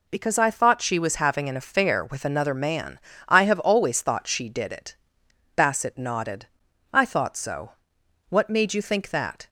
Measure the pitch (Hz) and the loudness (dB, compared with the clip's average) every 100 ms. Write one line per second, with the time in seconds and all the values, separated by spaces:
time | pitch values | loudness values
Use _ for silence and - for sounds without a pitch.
0 | _ 208 226 214 220 - 240 233 - 175 | _ -4 -2 2 0 4 2 2 0 0
1 | 160 - 147 143 143 131 - - 190 101 | 0 2 0 0 -4 -6 -2 0 2 0
2 | 80 139 143 147 147 131 147 160 69 69 | -2 -6 -2 0 0 -2 -2 -4 -6 -14
3 | - - - 180 196 190 165 220 160 - | -20 -20 4 6 6 2 4 4 2 0
4 | - 117 - - 120 123 98 - - - | -2 -2 -4 -6 -6 -6 -6 -8 -16 -20
5 | _ _ _ _ _ - 147 139 127 - | _ _ _ _ _ 2 2 2 -6 -6
6 | 127 117 113 101 - _ _ _ _ 262 | -4 -4 -6 -10 -14 _ _ _ _ 0
7 | 254 156 127 - - 73 92 _ _ _ | 2 0 -2 -6 -8 -8 -10 _ _ _
8 | _ _ _ 190 214 220 220 208 - 208 | _ _ _ 0 0 0 0 -2 -2 -4
9 | - 156 110 - - | -2 -4 -4 -10 -20